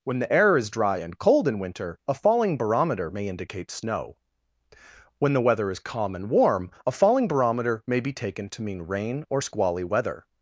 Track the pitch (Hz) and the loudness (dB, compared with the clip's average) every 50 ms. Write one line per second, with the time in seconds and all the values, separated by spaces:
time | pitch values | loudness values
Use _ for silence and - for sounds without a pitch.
0 | _ 131 127 127 123 - - 165 208 208 175 139 110 104 - 113 107 101 98 90 | _ -4 -2 -2 0 2 4 4 6 6 4 2 0 -2 -2 0 2 2 0 -2
1 | 82 82 85 _ - 202 277 302 226 143 110 101 95 90 90 - 101 87 85 _ | -4 -8 -10 _ 4 4 4 6 4 0 -2 -2 -4 -6 -6 -6 -8 -8 -8 _
2 | _ - 135 - - 208 226 240 226 202 156 123 117 107 110 127 160 170 123 92 | _ -4 -4 2 2 2 2 4 2 0 0 -2 0 2 2 2 2 0 0 -2
3 | 87 80 87 101 101 101 92 90 95 - - 92 82 - - - - 110 107 87 | -4 -6 -4 -6 -6 -6 -6 -8 -10 -10 -8 -10 -10 -10 -12 -8 -6 -4 -4 -4
4 | 62 57 - _ _ _ _ _ _ _ _ _ _ _ - _ - - - - | -6 -8 -14 _ _ _ _ _ _ _ _ _ _ _ -20 _ -20 -20 -20 -20
5 | _ _ _ _ 143 143 143 131 117 123 113 104 104 98 92 - _ - - 117 | _ _ _ _ 2 4 4 4 4 4 4 4 0 -4 -4 -6 _ -8 -4 -4
6 | 107 98 95 90 95 107 139 220 262 175 110 92 92 92 - - - 131 - - | -4 -4 -4 -8 -6 0 2 4 4 4 2 0 -4 -8 -12 -6 -6 -6 2 4
7 | 196 202 247 269 247 190 151 135 127 117 117 120 117 120 113 113 _ - 123 127 | 4 4 6 4 0 0 2 2 2 2 2 0 0 -2 -2 -2 _ -2 -2 -2
8 | 120 139 135 - 113 101 92 - 101 98 - - 110 104 95 90 82 82 95 98 | -2 -4 -6 -4 -6 -6 -6 -6 -10 -10 -8 -8 -8 -6 -6 -8 -6 -4 -4 -4
9 | 107 113 123 143 156 _ 139 139 135 - - 107 98 90 87 92 90 87 101 113 | -4 -4 -6 -6 -6 _ -4 -4 -4 -4 -2 0 0 0 0 -2 -2 0 0 0
10 | 117 98 - - _ _ _ _ | 0 -2 -6 -8 _ _ _ _